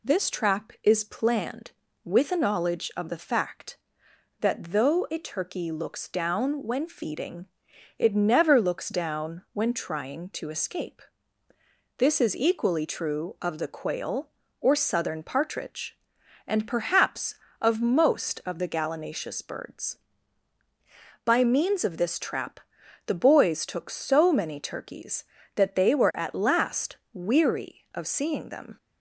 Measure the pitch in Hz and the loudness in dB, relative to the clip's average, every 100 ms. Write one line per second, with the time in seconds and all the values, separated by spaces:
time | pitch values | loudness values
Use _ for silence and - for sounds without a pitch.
0 | 220 349 - - 214 196 - - 202 214 | 2 0 0 0 0 0 -4 0 4 4
1 | - - 233 233 165 - - _ _ _ | 0 -2 0 0 -2 -10 -16 _ _ _
2 | 185 202 294 359 220 202 175 175 - - | 2 2 2 0 0 0 -2 -2 -6 -8
3 | 160 156 - 226 - - - - _ _ | -8 -8 -2 -2 -2 -10 -20 -20 _ _
4 | _ _ _ _ 202 175 170 202 254 339 | _ _ _ _ -2 -2 -2 2 2 2
5 | - 320 - - 180 190 170 160 156 - | -2 -6 -6 -8 -6 -4 -4 -4 -6 -8
6 | - 185 170 185 269 294 220 254 339 - | -8 -4 -2 0 -2 -2 -4 -4 -4 -8
7 | 156 151 117 170 185 _ _ - - _ | -8 -6 -8 -10 -16 _ _ -20 -20 _
8 | 226 202 208 254 330 269 180 175 - 180 | 2 4 4 4 6 6 4 -2 -4 -4
9 | 165 156 160 165 _ 202 233 240 - 156 | -2 -4 -4 -8 _ -2 0 -2 -4 -6
10 | 135 143 180 - 156 156 - 359 185 _ | -4 -8 -10 -8 -6 -6 -6 -6 -6 _
11 | - _ _ _ _ _ _ _ _ - | -20 _ _ _ _ _ _ _ _ 2
12 | 277 - 226 - 311 349 196 165 151 - | 2 4 0 2 0 2 0 0 -2 -4
13 | 160 147 170 - 175 156 - - 175 127 | -2 -2 -4 -4 -6 -4 -8 -4 -6 -4
14 | 101 220 - _ _ _ 254 285 - 175 | -4 -6 -6 _ _ _ 2 2 2 -2
15 | 170 156 - 262 302 - - - - _ | -2 -6 -2 -2 0 -4 -8 -10 -12 _
16 | _ _ _ - - 220 214 240 - 370 | _ _ _ -20 -2 -2 0 -4 2 2
17 | - - - - _ _ 226 226 233 262 | 2 0 -10 -12 _ _ 0 2 2 4
18 | 311 220 - - - 165 175 160 156 160 | 4 2 -4 -6 -8 -4 -4 -2 -2 -4
19 | 151 156 113 - - - - - - - | -8 -8 -8 -10 -10 -10 -10 -10 -10 -10
20 | _ _ _ _ _ _ _ _ _ - | _ _ _ _ _ _ _ _ _ -20
21 | - _ - 240 240 254 359 403 196 165 | -20 _ 0 4 4 4 2 0 0 0
22 | 175 - - 135 127 - _ _ - - | -2 -2 -6 -6 -6 -12 _ _ -20 -14
23 | - 170 254 311 190 156 - 170 - - | -6 4 6 8 6 0 -6 -8 -10 -12
24 | - 269 359 269 165 147 - 160 - - | 2 4 6 4 0 -6 -8 -10 -10 -14
25 | - - - _ _ - 196 - 190 285 | -10 -10 -12 _ _ 2 2 4 4 6
26 | 196 - 170 185 214 330 175 - - - | 4 2 -6 0 0 2 0 -4 -8 -12
27 | _ 185 180 277 311 151 - _ _ - | _ -8 2 4 4 0 -6 _ _ -10
28 | 156 - 302 294 - - - - _ _ | -6 -4 -4 -4 -6 -12 -12 -18 _ _